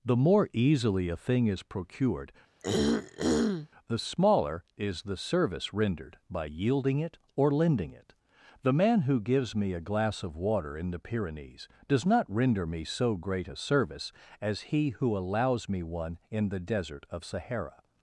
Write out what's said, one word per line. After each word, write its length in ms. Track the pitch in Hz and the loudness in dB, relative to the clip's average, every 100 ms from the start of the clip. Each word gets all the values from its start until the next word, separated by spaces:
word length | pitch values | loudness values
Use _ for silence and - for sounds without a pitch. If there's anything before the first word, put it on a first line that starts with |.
The 140 | 113 123 | 2 4
more 320 | 147 208 165 | 6 6 4
easily 580 | 113 127 151 113 95 90 | 2 4 4 2 2 0
a 80 | 85 | -2
thing 280 | - 127 | 0 2
is 160 | 113 92 | 2 0
procured, 680 | - 104 87 - 131 76 67 - _ _ - - 73 226 - - - - 226 180 151 - - | -6 -10 -10 -2 0 0 -6 -14 _ _ -2 0 2 0 -4 -4 0 2 2 0 -6 -18 -6
the 120 | 113 | -6
smaller 680 | - - 196 185 73 85 _ - | -4 2 4 4 2 -6 _ -6
is 240 | 104 87 | -4 -4
the 140 | 101 92 | -8 -8
service 580 | - 175 147 73 - | -2 0 0 -2 -6
rendered 420 | 98 107 80 65 - _ | 0 0 0 -10 -20 _
by 160 | 85 | -6
yielding 560 | 78 78 104 139 131 135 | -6 -2 0 2 0 -2
it 180 | 165 - _ | -4 -10 _
or 160 | - 143 | 0 2
lending 420 | 143 170 127 - | 4 4 2 0
it. 220 | 127 - _ _ _ - - | -10 -20 _ _ _ -20 -2
The 100 | 127 | 2
man 300 | 143 208 233 | 4 4 4
who 180 | 131 131 | 4 0
gives 360 | 101 131 117 107 | 2 0 0 -2
me 180 | 98 | -2
a 60 | 87 | -2
glass 420 | 82 104 110 - | -2 0 0 -2
of 140 | 92 78 | -8 -4
water 420 | 98 107 73 76 | 0 0 -2 -6
in 140 | 90 | -6
the 80 | 87 | -6
Pyrenees, 680 | - 117 90 76 67 64 - - - | -6 -4 -4 -6 -12 -18 -20 -20 0
does 180 | 139 180 | 2 4
not 240 | 240 - | 2 2
render 380 | 101 131 101 82 | 2 2 2 0
me 160 | 82 | -4
so 320 | 80 - 123 98 | -6 -2 0 0
great 320 | 90 95 85 | -2 -4 -4
a 80 | 69 | -10
service 560 | - 143 95 76 - - - - | 0 0 0 -6 -14 -16 -20 -8
as 300 | 104 104 - | -4 -4 -2
he 200 | 151 151 | -2 -2
who 280 | 107 127 101 | 0 0 0
allows 500 | 92 104 131 120 - | 0 0 0 0 -2
me 140 | 92 | -4
one 380 | 82 85 82 85 _ | -4 -6 -6 -8 _
in 200 | 110 104 | -2 -2
the 100 | 95 | -2
desert 460 | 87 110 85 71 - | -2 -2 -2 -10 -10
of 160 | 85 | -12
Sahara. 600 | - 95 - 120 76 - _ _ | -8 -10 -6 -6 -6 -12 _ _